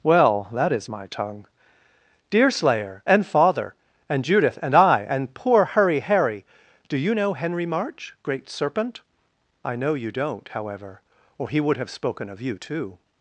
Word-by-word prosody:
"Well, 105 -11 +5
that 120 - 0
is - - -3
my 105 -4 -10
tongue. 105 +2 -8 0.9
Deerslayer, 115 - +2
and 190 0 +5
father, 180 0 +3 0.3
and 140 -3 -1
Judith, 200 +9 +3
and 135 0 -1
I, 175 - +7
and 135 -1 -3
poor 235 -6 +4
Hurry 185 -9 +3
Harry 160 - +1 0.4
do 145 - -2
you 200 +13 0
know 200 -2 0
Henry 170 +1 -4
March, 165 +4 -6
Great 135 -3 -5
Serpent? 215 +11 -4 0.6
I 125 - -5
know 140 +6 -1
you 115 -7 -5
don't, 140 +4 -5
however, 100 -3 -10 0.3
or - - -7
he 150 +1 +1
would 150 -1 +1
have 125 -5 -7
spoken 100 - -6
of 100 - -16
you, 130 -1 -5
too." 100 - -8
145 Hz, 165 wpm, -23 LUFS, 110-180 Hz, 0.9 s, I